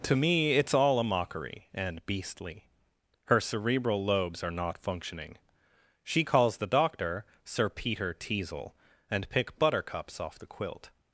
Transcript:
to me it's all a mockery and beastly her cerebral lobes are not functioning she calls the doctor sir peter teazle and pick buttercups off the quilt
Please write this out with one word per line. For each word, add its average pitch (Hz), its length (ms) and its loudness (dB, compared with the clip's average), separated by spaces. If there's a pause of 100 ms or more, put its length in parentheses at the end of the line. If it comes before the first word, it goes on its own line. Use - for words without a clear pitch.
to 143 120 4
me 151 380 2
it's 139 200 2
all 135 260 6
a 117 40 2
mockery 87 680 -2
and 90 320 -6
beastly 92 600 -6 (600)
her - 140 6
cerebral 117 640 0
lobes 95 400 0
are 87 80 -2
not 85 260 -4
functioning 82 600 -8 (680)
she - 200 0
calls 123 340 4
the 104 100 -4
doctor 101 580 0 (200)
sir 107 240 0
peter 101 440 -4
teazle 82 600 -6 (360)
and 98 200 -2
pick - 280 -2
buttercups 113 640 -2
off 82 200 -8
the - 60 -14
quilt - 440 -8 (240)